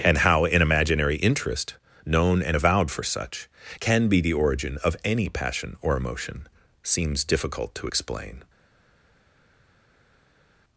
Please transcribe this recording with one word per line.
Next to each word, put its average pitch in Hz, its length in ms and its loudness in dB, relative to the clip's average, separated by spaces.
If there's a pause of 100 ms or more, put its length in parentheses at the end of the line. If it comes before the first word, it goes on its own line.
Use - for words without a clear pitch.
And 82 160 4
how 82 260 4
an 85 160 2
IMAGINARY 78 560 2
interest 85 580 -2 (320)
known 87 340 2
and 78 160 0
avowed 85 340 4
for - 140 -6
such, - 460 -8 (300)
can 113 280 2
be 98 140 6
the 82 120 0
origin 71 520 0
of 82 180 2
any 104 260 -2
passion - 520 -6
or 73 160 0
emotion, 64 500 -6 (360)
seems 76 420 -2
difficult 67 480 -2
to - 140 -10
explain. - 600 -6 (2250)